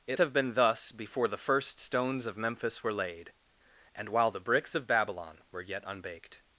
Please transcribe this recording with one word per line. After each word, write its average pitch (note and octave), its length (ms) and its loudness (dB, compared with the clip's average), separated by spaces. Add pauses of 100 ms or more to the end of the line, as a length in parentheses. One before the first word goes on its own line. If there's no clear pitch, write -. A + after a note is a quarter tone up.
It C3 120 -2
have D#3+ 120 4
been C3 220 2
thus A#2 380 4
before A2+ 360 0
the G2+ 100 -2
first - 440 0
stones B2+ 460 0
of G2+ 100 -6
Memphis A2+ 460 -4
were A2 100 0
laid, F2 400 -4 (600)
and G#2 140 -8
while A2+ 240 4
the F#2+ 80 -8
bricks A#2+ 340 2
of C3+ 140 -2
Babylon G2 520 0 (120)
were F#2 100 -8
yet F#2+ 240 -6
unbaked. F#2 560 -10 (180)